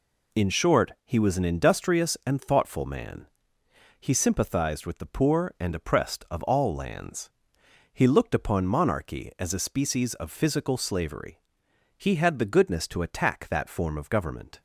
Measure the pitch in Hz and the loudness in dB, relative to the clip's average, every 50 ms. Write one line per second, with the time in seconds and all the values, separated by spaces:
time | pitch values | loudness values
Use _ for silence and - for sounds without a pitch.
0 | _ _ _ _ _ _ _ 110 104 95 - - - 175 165 120 92 - - _ | _ _ _ _ _ _ _ 0 0 2 0 2 4 4 6 4 4 2 -4 _
1 | _ _ - 113 107 101 85 92 90 87 87 85 - 156 190 - - - 175 170 | _ _ 0 2 4 4 2 2 0 0 0 4 4 4 4 4 0 0 0 2
2 | 170 156 - - _ 127 139 135 - - 139 139 - - - - 67 64 69 64 | 0 0 -4 -4 _ -4 -4 -4 0 2 2 2 2 2 -4 -6 -6 -4 -6 -8
3 | - 50 50 - - _ _ _ _ _ _ _ _ _ _ - - - _ _ | -8 -10 -14 -16 -18 _ _ _ _ _ _ _ _ _ _ -20 -20 -20 _ _
4 | - - 131 - - 240 220 - 107 - - 90 80 78 76 - - 85 82 _ | -4 -2 0 2 2 2 2 0 -2 0 0 0 0 0 -2 -4 -6 -10 -10 _
5 | 85 - - - 131 143 156 165 175 180 - _ 87 87 80 80 _ - - 85 | -12 -12 -2 2 2 2 4 2 -2 -4 -8 _ -6 -4 -4 -6 _ 0 0 0
6 | - - - - - _ 85 82 - - 123 143 139 107 80 69 67 62 53 50 | 0 -2 -8 -14 -10 _ -8 -6 -2 0 0 2 2 0 -2 -4 -6 -8 -10 -10
7 | 50 50 - - - _ _ _ _ _ _ _ _ _ _ _ _ _ _ - | -12 -12 -12 -14 -16 _ _ _ _ _ _ _ _ _ _ _ _ _ _ 4
8 | 131 123 143 220 240 _ - 113 - - 107 95 92 90 107 151 175 127 76 69 | 4 6 6 4 2 _ -2 -2 0 0 0 2 2 2 2 2 2 0 0 -2
9 | - - - 65 - - - - 92 85 95 95 - - _ 135 143 - - 127 | -6 -8 -12 -10 -10 -12 -8 -8 -6 -4 -4 -4 -6 -4 _ -4 -2 -2 0 -2
10 | 123 113 - - - - - - 156 156 - 151 - - 131 123 - - 101 90 | -2 -2 -4 -8 -10 -12 -4 -2 -2 0 0 -2 -2 -2 -4 -2 -4 -4 -2 -2
11 | 85 73 67 - - - - _ _ _ _ _ _ _ _ _ _ _ _ _ | -2 -4 -6 -10 -12 -14 -16 _ _ _ _ _ _ _ _ _ _ _ _ _
12 | - 196 196 147 165 175 156 117 117 101 - 185 190 - 87 82 - - - 87 | 0 0 2 2 2 0 2 0 -2 2 4 4 4 4 0 -4 -4 -4 -4 -4
13 | 85 - - - 180 127 - - - - - 78 - - - - 85 78 76 76 | -4 -4 -4 -2 -2 -2 -2 -4 -8 -4 -4 -4 -4 -4 -4 -4 -2 -2 -2 -6
14 | 71 - 117 107 85 76 64 58 - - - - | -4 -2 -2 -2 -2 -2 -8 -10 -14 -16 -20 -20